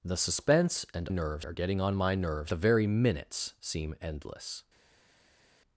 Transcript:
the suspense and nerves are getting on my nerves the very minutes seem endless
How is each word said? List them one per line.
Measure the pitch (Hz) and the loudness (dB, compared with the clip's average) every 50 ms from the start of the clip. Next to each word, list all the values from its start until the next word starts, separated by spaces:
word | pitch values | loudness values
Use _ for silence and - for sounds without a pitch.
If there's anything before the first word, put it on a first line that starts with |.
| - | -4
the | 87 92 | -4 -2
suspense | 90 - - - - - - 143 165 175 170 - - - - - | -2 -2 -2 -2 -2 2 4 4 6 4 2 -2 -4 -8 -8 -6
and | 85 87 - | -6 -4 -2
nerves | 95 90 80 76 76 78 76 | -2 -2 -2 -2 -4 -6 -8
are | 73 | -8
getting | 82 85 87 92 98 95 | -4 -4 -2 0 0 2
on | 95 98 98 | 2 2 2
my | 98 92 92 95 | 2 2 2 2
nerves | 95 90 80 76 76 73 - | 2 0 0 -2 -2 -2 -4
the | 95 | -2
very | 82 87 113 117 110 107 | 2 4 6 6 6 4
minutes | 104 104 110 123 120 87 71 - _ - - - - - _ | 4 4 4 4 2 2 0 -6 _ -10 -10 -10 -10 -12 _
seem | - - - 82 78 76 73 - | -12 -6 -6 -4 -4 -6 -8 -8
endless | 85 82 76 73 - - - - - - - - _ _ _ _ _ _ _ _ _ _ _ _ _ _ _ _ _ _ _ _ _ _ _ | -8 -8 -8 -8 -10 -12 -14 -12 -12 -14 -14 -14 _ _ _ _ _ _ _ _ _ _ _ _ _ _ _ _ _ _ _ _ _ _ _